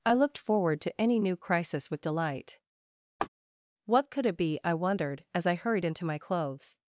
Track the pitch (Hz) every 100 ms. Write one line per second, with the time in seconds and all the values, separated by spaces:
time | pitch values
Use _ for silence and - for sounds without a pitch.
0 | 233 247 285 - - 214 175 156 - -
1 | 226 233 196 180 - 175 170 147 - 151
2 | 160 160 160 135 - - _ _ _ _
3 | _ _ - _ _ _ _ _ - 240
4 | 285 277 240 170 165 151 175 165 180 196
5 | 147 139 _ 180 175 175 226 214 170 160
6 | 170 151 - 180 147 135 - - _